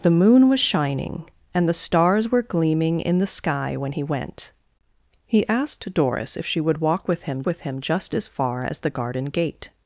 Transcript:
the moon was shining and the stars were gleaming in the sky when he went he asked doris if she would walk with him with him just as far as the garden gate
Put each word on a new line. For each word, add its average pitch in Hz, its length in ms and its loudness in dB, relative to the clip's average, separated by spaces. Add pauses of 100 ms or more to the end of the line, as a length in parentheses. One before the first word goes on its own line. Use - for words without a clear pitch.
the 175 80 4
moon 220 400 8
was 262 100 2
shining 147 680 -2 (240)
and 175 160 2
the 170 40 2
stars 190 580 2
were 247 100 2
gleaming 160 600 0
in 180 180 0
the 196 80 0
sky 139 500 -4
when 135 140 -6
he 143 120 -6
went - 500 -6 (760)
he - 220 2
asked 240 460 -4
doris 123 440 -2
if - 80 -8
she - 140 -4
would 156 180 0
walk 160 300 -2
with 175 160 -2
him 135 220 -6
with 170 160 -2
him 135 200 -6
just 160 320 -2
as - 140 -2
far 127 360 -4
as - 180 -6
the 147 100 -2
garden 123 340 -4
gate 147 460 -4 (140)